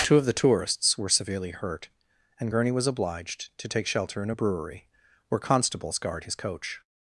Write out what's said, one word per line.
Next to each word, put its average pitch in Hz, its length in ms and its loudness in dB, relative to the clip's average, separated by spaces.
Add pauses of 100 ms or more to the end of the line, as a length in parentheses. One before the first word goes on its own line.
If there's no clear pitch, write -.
Two 151 140 8
of 139 80 6
the 117 80 2
tourists - 640 2
were 101 120 -4
severely 95 420 0
hurt, 82 380 -6 (500)
and 113 120 -2
Gurney 117 220 4
was 127 160 0
obliged 87 720 -4
to 113 100 -10
take 110 160 -2
shelter 101 380 -2
in 104 80 -2
a 113 40 -2
brewery, 98 560 -2 (400)
where 110 120 0
constables 107 580 0
guard 82 260 -4
his - 120 -8
coach. - 460 -8 (240)